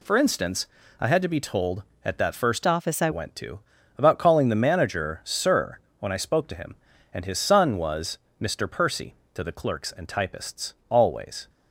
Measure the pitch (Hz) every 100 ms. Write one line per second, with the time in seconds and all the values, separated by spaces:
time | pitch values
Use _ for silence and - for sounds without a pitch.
0 | - 214 285 - 90 95 - _ - _
1 | 117 180 180 156 - 101 90 95 - _
2 | - - 90 - 120 113 185 170 165 160
3 | 165 160 - - - 98 _ _ _ -
4 | 147 - 175 160 127 107 127 180 123 90
5 | 78 78 - - 185 147 - - _ _
6 | 101 95 - 160 156 82 92 - _ _
7 | _ 101 92 90 - 202 165 98 80 78
8 | - - _ _ 107 - 101 - 165 -
9 | - _ _ - 85 - 117 80 - -
10 | 82 - 95 - - - - _ _ 120
11 | 104 60 50 - - _ _